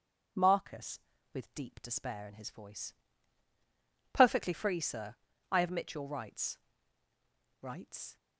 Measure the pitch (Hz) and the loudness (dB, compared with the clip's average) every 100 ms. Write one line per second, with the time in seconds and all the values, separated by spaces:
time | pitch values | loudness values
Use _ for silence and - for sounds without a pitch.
0 | _ _ _ - 185 196 - - - - | _ _ _ 4 6 6 2 -12 -10 -12
1 | _ _ _ 135 - - 131 - - - | _ _ _ -8 -8 -10 -10 -10 -8 -6
2 | 127 107 104 104 104 - 101 104 - - | -6 -6 -8 -10 -12 -12 -12 -10 -12 -12
3 | _ _ _ _ _ _ _ _ _ _ | _ _ _ _ _ _ _ _ _ _
4 | _ - 254 214 - 165 214 175 - 117 | _ 8 8 8 -2 -2 -2 -2 -4 -6
5 | 104 - _ _ _ 185 175 175 - 151 | -8 -12 _ _ _ 2 2 0 -4 -8
6 | 139 143 110 - - - _ _ _ _ | -4 -6 -6 -6 -6 -6 _ _ _ _
7 | _ _ _ _ _ _ 131 160 - - | _ _ _ _ _ _ -12 -12 -12 -12
8 | - - _ | -14 -16 _